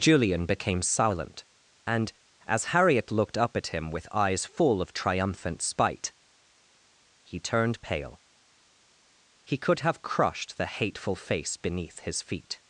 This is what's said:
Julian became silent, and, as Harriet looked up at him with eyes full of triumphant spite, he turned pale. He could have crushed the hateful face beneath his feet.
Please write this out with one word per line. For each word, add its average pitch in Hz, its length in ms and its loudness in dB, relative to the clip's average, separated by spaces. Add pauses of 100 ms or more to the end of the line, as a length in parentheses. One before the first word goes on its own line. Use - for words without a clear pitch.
Julian 101 460 6
became 95 340 0
silent, 92 640 0 (400)
and, 113 280 0 (340)
as - 240 -2
Harriet 165 400 4
looked 107 260 0
up 117 200 0
at - 120 -4
him 80 220 -4
with 85 220 -6
eyes 98 340 0
full 120 340 2
of 85 120 -4
triumphant 92 680 -2
spite, - 520 -2 (1120)
he - 160 -10
turned 117 420 0
pale. 71 400 -6 (1200)
He - 140 -2
could 175 220 0
have 160 240 -2
crushed - 560 -2
the 87 80 -2
hateful - 480 -4
face - 420 -4
beneath 87 440 -6
his - 200 -6
feet. - 380 -10 (100)